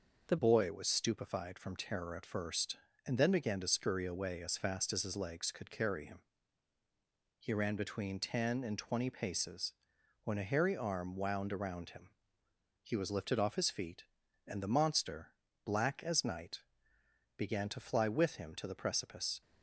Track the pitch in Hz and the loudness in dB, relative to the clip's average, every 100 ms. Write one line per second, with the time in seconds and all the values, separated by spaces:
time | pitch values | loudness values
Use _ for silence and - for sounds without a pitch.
0 | _ _ - 165 120 113 92 92 95 - | _ _ 0 4 8 8 6 0 -2 0
1 | - 107 - 95 87 92 - 92 - 90 | 0 -2 -2 -4 -4 -8 -8 -6 -4 -4
2 | 85 85 - 98 85 - - - _ _ | -2 -6 -4 -4 -2 -4 -4 -6 _ _
3 | - 123 156 190 113 98 92 - 113 95 | -2 4 6 6 2 0 0 0 2 0
4 | 90 87 95 87 85 - 101 95 - 98 | 0 -2 -2 -4 -6 -2 -2 -2 -2 -2
5 | 95 95 87 85 - - - - 110 85 | -2 -2 -4 -4 -6 -6 -14 -2 0 0
6 | 73 82 _ _ _ _ _ _ _ _ | -6 -16 _ _ _ _ _ _ _ _
7 | _ _ _ _ - 104 104 104 101 - | _ _ _ _ -2 0 2 0 -2 -2
8 | 98 95 - 123 117 123 120 104 - 120 | -4 -4 -2 0 0 0 -2 -4 -2 -2
9 | 127 - 104 85 - 87 - _ _ _ | -2 -2 -4 -2 -4 -6 -8 _ _ _
10 | _ _ - 104 98 139 185 196 113 92 | _ _ -2 -2 2 2 2 2 0 0
11 | 92 95 98 98 98 98 98 87 85 - | -2 -2 0 0 0 -2 -2 -4 -8 -12
12 | 87 _ _ _ _ _ _ _ - 110 | -18 _ _ _ _ _ _ _ -2 0
13 | 95 101 - 113 104 - 175 - 85 - | 2 -2 2 4 4 2 -2 -2 -6 -8
14 | - _ _ _ - 104 98 127 156 - | -20 _ _ _ -6 -4 2 4 4 2
15 | - 80 - _ _ _ - 104 127 - | -2 -8 -10 _ _ _ 0 2 2 0
16 | 165 165 123 82 85 - _ _ _ _ | -2 0 0 -4 -6 -12 _ _ _ _
17 | _ _ _ - 101 104 101 - - 117 | _ _ _ -6 -2 0 0 -4 0 4
18 | 110 120 165 - 80 - 98 92 101 - | 4 4 4 2 -10 -6 -6 -2 0 -2
19 | - 90 - - _ _ | -4 -8 -6 -6 _ _